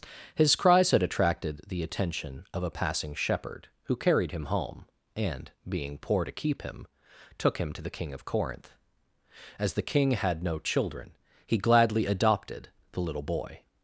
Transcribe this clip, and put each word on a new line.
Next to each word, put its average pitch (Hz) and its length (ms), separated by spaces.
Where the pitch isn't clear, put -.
His 151 220
cries 180 360
had 104 120
attracted 85 640
the 90 160
attention 82 680
of 90 100
a 87 80
passing 78 420
shepherd, - 540
who 127 120
carried 117 360
him 78 140
home, 78 400
and, 85 360
being 73 300
poor 92 280
to - 60
keep - 320
him, 80 220
took - 220
him 80 140
to 78 80
the 82 80
King 76 240
of - 120
Corinth. 69 460
As 101 160
the 101 80
king 139 300
had 87 320
no 82 160
children, - 520
he 117 120
gladly 113 480
adopted 101 640
the 90 100
little 76 200
boy. 78 400